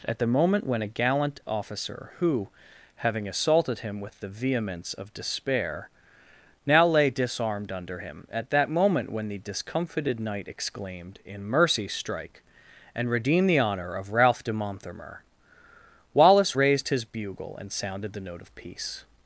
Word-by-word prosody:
At 115 0 -4
the 120 - +1
moment 170 - +3
when 125 -4 -1
a 105 - -3
gallant 140 +6 0
officer, 105 -1 -6
who, 145 - 0 0.5
having 110 -3 -2
assaulted 145 - +2
him 105 -2 -7
with 100 +1 -12
the 100 - -9
vehemence 105 -5 -3
of 100 +2 -13
despair, - - -3 0.8
now 160 +4 +8
lay 150 -4 +5
disarmed 115 -6 -3
under 90 -1 -8
him; - - -12
at 115 +2 -5
that 145 0 +3
moment 180 +3 +2
when 110 -1 -5
the 100 - -7
discomfited 140 - -4
knight 105 -4 -6
exclaimed, 95 -1 -8
"In 100 +1 -12
mercy 130 -2 +3
strike, - - -7 0.5
and 120 +1 -2
redeem 140 +11 +3
the 175 -5 +5
honor 100 -8 -1
of 100 +2 -8
Ralph 120 0 +5
de 115 - -4
Monthermer!" 105 -2 -9 0.9
Wallace 195 -4 +8
raised 140 0 +3
his 135 -4 0
bugle 105 -4 -10
and 100 0 -9
sounded 100 +1 -5
the 105 - -9
note 90 -1 -12
of 95 - -23
peace. - - -8
115 Hz, 155 wpm, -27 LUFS, 100-140 Hz, 0.9 s, now